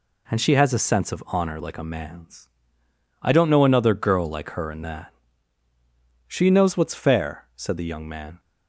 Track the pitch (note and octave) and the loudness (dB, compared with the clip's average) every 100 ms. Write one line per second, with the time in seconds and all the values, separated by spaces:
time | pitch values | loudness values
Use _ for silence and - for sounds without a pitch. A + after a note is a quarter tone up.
0 | _ _ _ A2+ - C3+ C#3 A#2+ - G#2+ | _ _ _ -2 2 2 2 0 0 0
1 | - F#2+ - F2+ E2 D#2 D#2 E2 D#2+ D#2+ | 0 -8 -4 -4 -4 -6 -10 -10 -10 -10
2 | D#2 E2+ E2 - _ _ _ _ _ _ | -10 -14 -20 -20 _ _ _ _ _ _
3 | _ _ - C#3+ E3 D3 C#3 C3 A2+ F#2+ | _ _ 2 2 4 4 6 4 2 0
4 | - F#2 D#2+ D#2 - - D#2+ D#2 D#2+ D#2 | 0 0 -2 -6 -8 -8 -8 -8 -10 -12
5 | F2+ _ _ _ _ _ _ _ _ _ | -16 _ _ _ _ _ _ _ _ _
6 | _ _ _ - F#3 F#3+ F#3+ F3 E3 - | _ _ _ 0 4 6 4 2 -2 0
7 | C#3 A#2 D2 D2 _ _ - F2 E2+ D#2 | 2 2 0 -10 _ _ -8 -6 -6 -8
8 | D#2 D#2 D#2 F2 _ _ | -10 -12 -12 -18 _ _